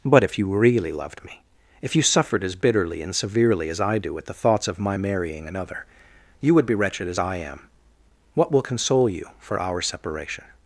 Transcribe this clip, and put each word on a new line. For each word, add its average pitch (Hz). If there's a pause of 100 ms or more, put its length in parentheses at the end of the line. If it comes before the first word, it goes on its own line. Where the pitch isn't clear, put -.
"But 131
if -
you 101
really 104
loved 76
me, - (380)
if -
you 160
suffered 127
as 92
bitterly 92
and 85
severely 104
as 82
I 104
do 80
at 78
the -
thoughts 110
of 95
my 101
marrying 87
another, 90 (540)
you 151
would 151
be 113
wretched 98
as 87
I 92
am. 73 (760)
What 160
will 135
console 127
you 80 (140)
for 101
our 87
separation?" 78 (220)